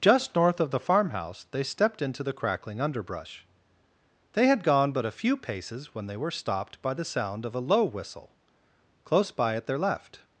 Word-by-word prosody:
Just 255 +4 +6
north 175 +1 +5
of 160 -5 +1
the 130 - +1
farmhouse 175 - +1
they 135 - -4
stepped 210 +9 +1
into 140 -1 -3
the 135 -1 -3
crackling 110 -3 -4
underbrush. 140 -9 -5 0.9
They 240 +5 +6
had 270 -7 +5
gone 140 -3 +5
but 130 -4 -1
a 110 - -2
few 245 - +1
paces 115 - -8
when 110 -2 -7
they 100 0 -8
were 155 +7 -3
stopped 100 -12 -4
by 130 0 -2
the 170 - -4
sound 105 -4 -3
of 120 - -6
a 125 0 -4
low 210 +6 +6
whistle - - -6 0.7
close 200 -2 +3
by 115 -7 0
at 115 +1 -5
their 135 +1 -2
left. 195 +4 -3
140 Hz, 195 wpm, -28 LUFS, 115-180 Hz, 0.9 s, Just